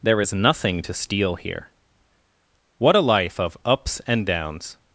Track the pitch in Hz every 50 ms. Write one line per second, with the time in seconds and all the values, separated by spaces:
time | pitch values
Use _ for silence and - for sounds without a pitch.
0 | - 110 113 104 101 - 107 95 104 131 160 - - 104 90 87 80 - 90 -
1 | - - 101 98 101 92 87 - - 92 87 50 - _ _ _ _ _ _ _
2 | _ _ _ _ _ _ _ _ _ _ _ _ _ _ _ _ 117 147 202 208
3 | 175 123 110 98 90 85 - - 90 85 - - _ 120 131 - _ - - -
4 | - - 120 117 104 92 87 85 80 78 78 78 - - - _ _ _